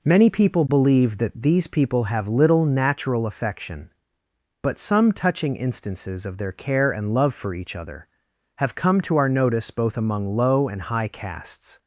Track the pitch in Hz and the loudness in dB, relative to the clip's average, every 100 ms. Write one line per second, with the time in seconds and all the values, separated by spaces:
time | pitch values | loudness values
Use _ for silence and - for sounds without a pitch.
0 | 143 185 226 - 202 175 139 143 135 131 | 4 6 6 6 2 2 2 4 6 6
1 | 123 101 117 - 139 175 170 - 135 123 | 4 0 -4 0 2 2 0 0 0 0
2 | 104 113 101 117 156 165 160 135 135 143 | 0 -2 -2 2 4 4 2 2 0 -2
3 | 135 120 113 - 110 - - 78 80 _ | -2 -2 -4 -4 -6 -6 -12 -12 -14 _
4 | _ _ _ _ _ _ 139 - - 208 | _ _ _ _ _ _ -6 -4 0 4
5 | 226 202 185 - 147 131 127 - 104 92 | 4 2 -2 0 -4 -2 -4 -4 -6 -6
6 | - 92 98 95 98 - - 135 139 101 | -6 -6 -8 -6 -8 -6 -4 0 0 0
7 | 104 117 143 - 101 90 90 90 80 71 | -2 0 0 -2 -8 -6 -8 -10 -12 -14
8 | - _ _ _ _ - 135 - 185 196 | -18 _ _ _ _ -4 -4 0 0 0
9 | - 156 135 131 131 113 - - 117 120 | 2 0 2 2 2 0 -4 -2 -2 0
10 | 110 104 101 107 127 135 139 98 87 117 | -2 -2 -2 0 2 2 0 -4 -6 -4
11 | 110 - 101 82 - - - - | -4 -8 -10 -10 -10 -12 -12 -14